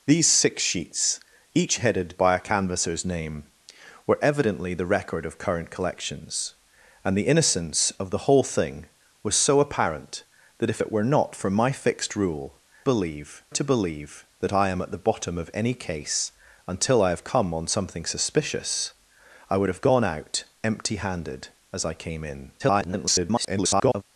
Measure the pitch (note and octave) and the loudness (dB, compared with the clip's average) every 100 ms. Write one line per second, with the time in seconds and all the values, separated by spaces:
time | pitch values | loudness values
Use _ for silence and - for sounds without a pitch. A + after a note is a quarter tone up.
0 | - E3 D3+ - C#3+ - - F#2+ - - | 4 4 6 4 4 0 -2 -2 -4 -2
1 | - - - _ _ D#3 F3 - A#2 F#2+ | -2 -2 -10 _ _ 0 0 2 2 2
2 | E2+ - F#2 F2+ - G2+ F#2+ F2+ F#2 E2 | -4 2 4 4 0 0 0 -2 -2 -2
3 | F2+ F2 D#2 D2+ D2 _ - - - - | -4 -4 -6 -8 -14 _ -20 -20 -20 -10
4 | - - C#3 D3 A2 F#2 F2+ F2 F2+ G2 | 0 4 4 4 0 0 -4 -2 2 0
5 | - F2 D#2+ - - F2 E2 - F2+ - | 0 -6 -6 -6 -2 -2 -4 -4 -4 -4
6 | - C#2+ D#2 - - _ _ _ - _ | -10 -10 -8 -8 -8 _ _ _ -20 _
7 | G2+ F#2+ F#2 D#3+ D3 F#2 E2 - - - | 0 2 4 4 4 0 -2 0 0 -2
8 | G2 G2 - C#3 B2+ - D#2 C#2+ D2+ _ | -4 -2 4 4 4 0 -2 -4 -16 _
9 | _ _ G#2 - - C#3+ C#3 - G2 D2+ | _ _ -2 2 4 4 2 0 0 -2
10 | - - - _ _ _ A2+ - - A2 | -10 -16 -16 _ _ _ -4 -2 -2 0
11 | A2+ C#3+ - - G2+ G2+ B2 C#3 B2+ - | 2 2 2 -2 0 2 2 2 -2 0
12 | - G#2 F#2+ D2+ C#2 _ _ _ C#3 A#2+ | -4 -2 -2 -2 -10 _ _ _ 0 2
13 | E2+ D2 D2 - _ - C#3+ B2+ F2+ D2+ | 0 -6 -14 -18 _ -6 0 2 2 -4
14 | D2 - - _ F#2 G2+ G2 F#2 E2+ F2+ | -12 -16 -20 _ 0 2 2 0 -4 -2
15 | - G#2+ - E2+ D#2+ - A#2 B2+ - D#2 | -2 -2 -4 -6 -4 -2 -2 -4 -6 -8
16 | C#2 - - _ - - - F#2 - B2 | -4 -4 -4 _ -20 -16 -8 -4 2 4
17 | F#2 E2+ - C3 F#2+ E2 E2 A2 F2+ F2 | 4 2 0 0 0 -2 -2 -2 -2 -6
18 | E2+ E2+ - D3 C#3+ - - - - - | -8 -4 -2 -2 -2 -6 -4 -6 -6 -10
19 | _ _ - - - F#2+ G2 F2+ C3+ B2+ | _ _ -20 -20 -4 0 0 0 4 4
20 | G#2 D#2 - - - _ A2 G2+ - G#2 | 2 -2 -6 -8 -10 _ -4 -2 -4 -4
21 | G2+ F2 D2 C2+ - _ _ F#2+ E2 E2 | -4 -4 -8 -10 -14 _ _ -6 -6 -6
22 | F2+ D#2+ D#2 C#2 C#2 _ - G2+ E2+ F#2+ | -8 -8 -8 -10 -14 _ 2 2 0 -4
23 | - F#2 E2+ A2+ - G2 F2+ G2 B2+ G#2+ | 0 0 0 -2 0 0 2 4 2 0
24 | - | -4